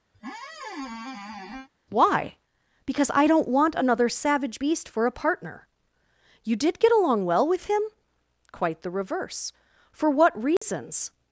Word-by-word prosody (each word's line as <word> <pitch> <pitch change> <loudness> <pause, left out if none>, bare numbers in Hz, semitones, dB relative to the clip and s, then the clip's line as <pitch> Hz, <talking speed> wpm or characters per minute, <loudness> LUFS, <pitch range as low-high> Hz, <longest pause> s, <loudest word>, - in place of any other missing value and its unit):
"Why?" - - +2 0.5
"Because 280 0 0
I 285 +1 +5
don't 315 -2 +3
want 290 +6 +2
another 240 -1 +2
savage 280 0 +1
beast 300 +4 -2
for 225 +1 -2
a 245 - -1
partner." 315 +4 -4 0.8
"You 230 +1 -1
did 335 - -1
get 460 +1 +5
along 255 - +3
well 175 +8 +2
with 355 +2 -2
him?" 420 0 0 0.7
"Quite 165 -2 -5
the 180 - -6
reverse." 195 - -5 0.4
"For 310 - -1
what 300 -5 +3
reasons?" 365 - -1
285 Hz, 125 wpm, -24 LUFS, 235-330 Hz, 0.8 s, I